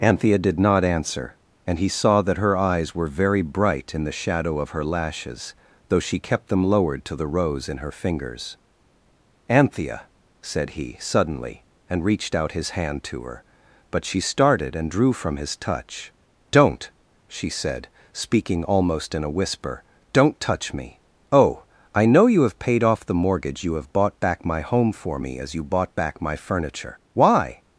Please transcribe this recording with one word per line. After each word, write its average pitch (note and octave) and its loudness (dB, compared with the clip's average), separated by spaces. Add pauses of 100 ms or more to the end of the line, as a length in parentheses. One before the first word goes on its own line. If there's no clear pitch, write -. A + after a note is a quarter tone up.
Anthea G2+ 4
did F2 2
not G2 6
answer, D#2 -2 (300)
and E2+ 0
he F#2+ 0
saw G#2 2
that F2+ -2
her G2+ 2
eyes F2+ 0
were E2+ -2
very F#2+ 2
bright D#2+ -2
in D#2 -2
the D2+ -4
shadow E2 -4
of D2 -6
her D#2 -4
lashes D#2 -6 (360)
though F#2 4
she F2+ -2
kept - -4
them F#2+ 2
lowered F#2 0
to - -10
the D#2 -4
rose D2+ -2
in C#2+ -8
her C#2+ -8
fingers. C2+ -6 (920)
"Anthea!" F2 0 (340)
said C#2+ -4
he, C2 -10
suddenly, D2+ -2 (240)
and F2 -2
reached - 0
out D#2 -2
his D#2+ -6
hand D2 -4
to A#1+ -10
her. B1 -14 (480)
But F2 -4
she F#2+ -2
started F#2+ 0
and D#2+ -4
drew A2+ 2
from D#2+ -4
his C#2+ -8
touch. - -8 (360)
"Don't!" B2+ 4 (360)
she - -8
said, C2 -6 (240)
speaking - -2
almost F2 0
in D#2 -4
a D2 -4
whisper, E2 -6 (300)
"don't C#3 4
touch - -4
me. B1+ -10 (280)
Oh! B2 4 (280)
I G#2+ 4
know D#3 8
you G3+ 4
have A2+ 0
paid A#2 0
off A2+ 2
the - -2
mortgage F2 0
you E2 0
have D2 -6
bought G2 2
back F2+ -2
my D#2+ -2
home A#2 0
for D#2 -6
me C2 -8
as C#2 -10
you D#2+ -4
bought F2+ -2
back D#2 -4
my D2+ -2
furniture! D2+ -6 (140)
Why? C3 2 (160)